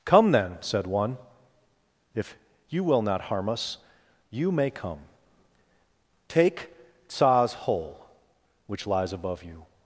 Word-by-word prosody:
"Come, 205 +3 +8
then," 95 - +3
said 95 - -2
one. 105 +6 -1 1.0
"If - - -6 0.3
you 175 +4 -2
will 160 -9 +4
not 100 -4 -1
harm 100 +2 -3
us, 115 0 -3 0.5
you 155 - -1
may 140 -6 +2
come. 90 - -9 1.3
Take 170 0 +2 0.3
Tsa's 125 -4 +4
hole, - - -4 0.6
which - - -8
lies 95 -1 0
above 90 -1 -7
you." 80 -1 -17
110 Hz, 120 wpm, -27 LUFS, 95-150 Hz, 1.3 s, Come